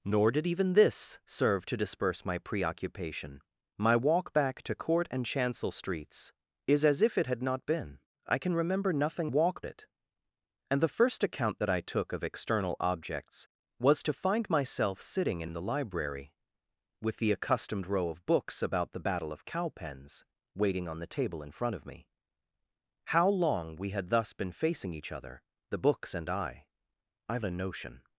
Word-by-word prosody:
Nor 105 +2 +4
did 150 +6 +1
even 185 +1 +2
this 215 +3 +6
serve - - +2
to - - -1
disperse - - -1
my 90 -1 -1
preoccupation; 80 -7 -4 0.4
my 115 +3 +5
walk 155 +9 +3
back 140 -3 +2
to - - -2
Court 170 +1 +1
and 130 -1 -2
Chancel 125 -1 0
streets 80 -6 -3 0.3
is 145 +2 +5
as 145 -2 +5
if 225 +1 +4
it - - +4
had 125 -1 -2
not 130 0 -1
been; 75 - -2 0.3
I - - +2
can 180 -1 -1
remember 185 +3 +1
nothing 150 +2 0
walk 160 +5 +2
it, - - -10 0.8
and 140 +2 +2
the 165 - +3
first 235 -2 +4
account 115 - 0
that 105 - 0
I 90 -1 +2
took - - -3
of - - -4
external - - -1
objects 90 -3 -2 0.3
was 145 +4 +6
to 150 - +1
find 200 +9 0
myself 130 - +2
sitting 180 - +1
in 80 0 -6
in 85 - -8
the 85 +3 -5
Library, 85 - -3 0.7
with 110 0 -2
the 110 -2 +3
accustomed 105 -3 0
row 95 -3 0
of 85 +2 -10
books - - +2
about - - 0
the - - -9
battle 75 - -1
of 75 - -11
Cowpens 80 - -6 0.3
waiting 95 -3 0
on 80 0 -6
the 85 - -7
table 80 -3 -2
in 75 -1 -14
front 120 0 -2
of 75 - -19
me. - - -15 1.0
How 170 +5 +5
long 140 - +1
we 100 +1 -4
had 95 -3 -4
thus 115 -1 +2
been 90 - -5
facing 130 - -1
each 75 -1 -8
other, - - -11 0.3
the - - -3
books - - +2
and - - -5
I, - - -4 0.6
I've 115 -1 -2
a 95 - -1
notion. 90 -8 -6
110 Hz, 180 wpm, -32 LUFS, -, 1.0 s, this